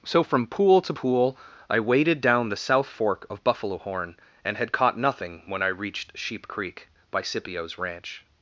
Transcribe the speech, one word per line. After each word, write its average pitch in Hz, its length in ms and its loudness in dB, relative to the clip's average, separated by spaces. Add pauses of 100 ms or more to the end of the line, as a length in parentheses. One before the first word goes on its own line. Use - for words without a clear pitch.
So 165 200 2
from 127 240 2
pool 190 340 4
to 175 120 -6
pool 127 460 2 (320)
I 113 120 2
waded 139 400 2
down 120 280 4
the 101 80 -4
south 135 300 0
fork 104 420 -2
of 101 160 -12
Buffalo 98 340 0
Horn 90 380 -6 (280)
and 104 120 -4
had 113 160 -4
caught - 260 2
nothing 90 480 -4
when 95 140 -4
I 95 60 2
reached 95 500 -6
Sheep - 320 -10
Creek, - 400 -10 (220)
by 95 120 -2
Scipio's 87 560 -8
ranch. 90 460 -10 (180)